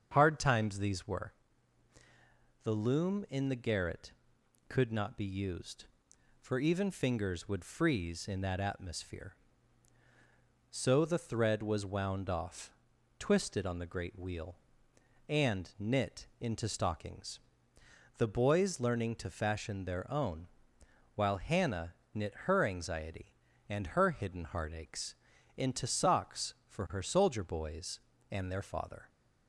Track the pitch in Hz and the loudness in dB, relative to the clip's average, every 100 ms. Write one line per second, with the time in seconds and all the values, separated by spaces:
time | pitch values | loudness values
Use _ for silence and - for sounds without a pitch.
0 | _ 143 151 151 143 117 110 98 101 92 | _ 6 6 6 4 4 2 0 0 0
1 | - 92 - _ _ _ _ _ _ - | -2 -6 -6 _ _ _ _ _ _ -20
2 | - - - _ _ _ 113 107 110 143 | -20 -20 -20 _ _ _ -2 2 2 2
3 | 180 202 196 135 135 127 117 104 87 - | 2 -2 -2 -2 0 0 0 2 2 -2
4 | - - _ _ _ _ _ - 123 110 | -12 -20 _ _ _ _ _ 2 2 2
5 | 101 - 101 95 98 87 - - - _ | -2 -4 -4 -2 -2 -4 -8 -16 -20 _
6 | _ - _ _ - 127 151 175 202 - | _ -20 _ _ -4 0 2 2 0 2
7 | 131 120 101 87 - 98 - - 165 120 | 2 2 0 -2 -2 -4 -4 2 2 4
8 | 85 82 - 95 95 92 98 - 92 - | -2 -6 -4 -2 -2 0 -2 -4 -8 -8
9 | - - - - _ _ _ _ _ _ | -10 -12 -12 -18 _ _ _ _ _ _
10 | _ - - _ _ _ _ - - 135 | _ -20 -20 _ _ _ _ -2 4 6
11 | 160 170 - 117 113 107 107 104 98 98 | 6 0 -2 2 4 2 2 0 0 -2
12 | 98 95 95 87 85 - - _ _ _ | 0 -2 -2 -2 -4 -10 -16 _ _ _
13 | _ _ - 202 - 104 92 87 85 90 | _ _ 2 2 4 -2 -2 -4 -4 -4
14 | 87 98 92 85 82 - _ _ _ _ | -6 -6 -6 -6 -8 -14 _ _ _ _
15 | _ _ - 151 135 95 85 - 104 135 | _ _ -2 2 2 0 -6 -6 0 2
16 | 110 - - _ 120 110 107 - 98 80 | 0 -6 -20 _ -4 -2 -4 0 0 -2
17 | 87 87 - - _ _ _ - - - | -8 -12 -14 -14 _ _ _ -20 -20 -20
18 | - - 113 120 127 170 196 165 120 117 | -20 -2 -2 2 4 4 2 0 0 2
19 | 113 113 98 - 107 107 - 98 92 90 | 0 -2 -8 -2 0 0 -2 -4 -2 -4
20 | - 139 120 80 87 - _ _ - - | -2 -2 -2 -4 -12 -20 _ _ -20 -20
21 | _ - 101 98 - 170 175 90 85 - | _ 0 2 2 0 2 2 0 -6 -12
22 | _ 110 104 - - 196 131 90 82 82 | _ -6 -6 -4 0 2 2 0 -4 -4
23 | 80 82 - _ _ _ - 104 95 - | -4 -10 -16 _ _ _ -6 -4 0 4
24 | 190 143 95 90 80 87 78 80 - - | 2 2 -6 -4 -6 -4 -4 -8 -10 -10
25 | - - _ - _ - 131 - 131 - | -10 -12 _ -20 _ -4 -4 -2 -2 2
26 | - 139 - - - - _ - 95 98 | 4 4 2 -8 -8 -8 _ -8 -4 -4
27 | - 175 196 113 85 82 78 78 - - | 0 4 4 2 -4 -4 -4 -8 -10 -12
28 | _ _ _ 101 92 95 - 82 - - | _ _ _ -6 -4 -4 -4 -6 -6 -10
29 | - _ _ _ | -18 _ _ _